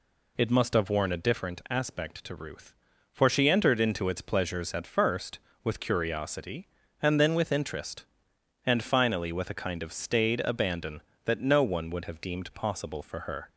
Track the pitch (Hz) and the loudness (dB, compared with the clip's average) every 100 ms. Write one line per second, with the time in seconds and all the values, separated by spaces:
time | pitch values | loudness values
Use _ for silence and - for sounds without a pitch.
0 | _ _ _ - 113 123 120 117 101 104 | _ _ _ -2 2 4 4 2 4 2
1 | 95 87 120 117 90 87 - 127 127 - | 2 2 2 0 -2 -8 -4 -4 -4 -8
2 | 80 - - 87 78 71 - _ _ _ | -10 -10 -14 -10 -10 -12 -20 _ _ _
3 | _ - 131 - 139 196 180 113 113 104 | _ 4 4 6 4 6 4 4 2 2
4 | 92 90 - 101 92 90 85 87 - - | -2 -2 0 0 2 -2 -4 -6 -4 0
5 | 180 90 - - _ _ 113 - - 95 | 2 0 -8 -16 _ _ -4 -4 -2 0
6 | 82 78 76 - - 117 - _ _ _ | 0 -4 -6 -8 -10 -12 -12 _ _ _
7 | 151 147 151 165 160 147 143 80 - - | 0 4 4 4 0 0 -2 -6 -8 -14
8 | _ _ _ _ _ _ - 120 110 131 | _ _ _ _ _ _ 0 0 2 2
9 | 123 92 85 85 92 90 92 87 82 - | 4 2 -2 -4 -4 -6 -4 -4 -6 -8
10 | - 117 110 120 - 117 98 87 78 76 | 0 2 2 0 -2 0 -2 -2 -6 -12
11 | _ _ - 117 135 147 127 87 82 87 | _ _ -4 -2 2 2 2 0 -2 -6
12 | 90 85 92 90 87 - 110 101 78 78 | -6 -8 -6 -6 -8 -6 -4 -4 -8 -10
13 | - 82 - 73 - | -8 -10 -6 -8 -8